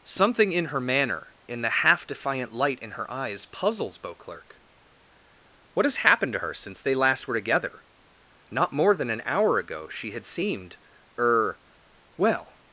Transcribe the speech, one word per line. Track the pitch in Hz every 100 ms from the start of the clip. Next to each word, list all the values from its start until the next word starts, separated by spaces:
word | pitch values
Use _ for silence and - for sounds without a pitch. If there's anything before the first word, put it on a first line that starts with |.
Something | - - 208 226 202
in | 175
her | 160 143
manner, | 127 135 135 82 - - -
in | 120
the | 117
half | - 160 175 -
defiant | 139 139 135 123
light | 113 143 123
in | 110
her | 104 -
eyes, | 131 127 101
puzzles | - - 196 220 104 -
Beauclerk. | 92 87 - 82 - - - _ _ _ _ _ _ _ - - -
What | -
has | 269 -
happened | 160 202 147
to | 101
her | 85
since | 76 101 95
they | 139
last | 131 131 131 -
were |
together? | 113 101 156 - - - _ _ _ _ - _
Not | 117 170
more | 143 185
than | 180 123
an | 113
hour | 113 151 214 110
ago | 82 78 78
she | - 113
had | 113
seemed | - - 202 117 90 - - - _ -
er | 120 117 104 - - - _ - _ -
well. | 208 127 82 - _